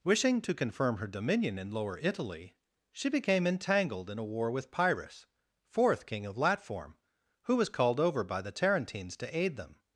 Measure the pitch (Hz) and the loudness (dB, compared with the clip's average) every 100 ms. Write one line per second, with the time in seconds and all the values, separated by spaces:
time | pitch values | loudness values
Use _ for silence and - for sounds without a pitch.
0 | 170 220 254 247 - 175 123 - 131 107 | 2 4 4 2 0 -2 -2 2 0 0
1 | 107 98 117 226 175 95 98 107 104 92 | -4 -4 0 0 0 -4 -4 -2 -2 -2
2 | 160 202 120 82 90 _ _ _ _ - | -2 -2 -6 -8 -12 _ _ _ _ -6
3 | 277 277 - 190 175 185 - 196 180 92 | -2 0 2 4 4 0 2 2 2 -4
4 | 92 104 110 110 113 127 131 - 180 113 | -6 -6 -4 -2 0 -2 -4 0 2 2
5 | 76 - - _ _ _ _ - 240 147 | -4 -16 -20 _ _ _ _ 2 4 2
6 | - 104 101 101 156 202 - 98 73 - | -2 -6 -6 0 0 0 -4 -8 -8 -18
7 | _ _ _ _ - 247 214 - 123 123 | _ _ _ _ 0 2 2 4 2 4
8 | 170 139 95 95 101 - 185 196 117 107 | 2 0 -2 -4 -4 0 2 2 0 -6
9 | 92 - 120 165 185 131 73 78 _ | -8 -8 -6 -2 -2 -4 -12 -16 _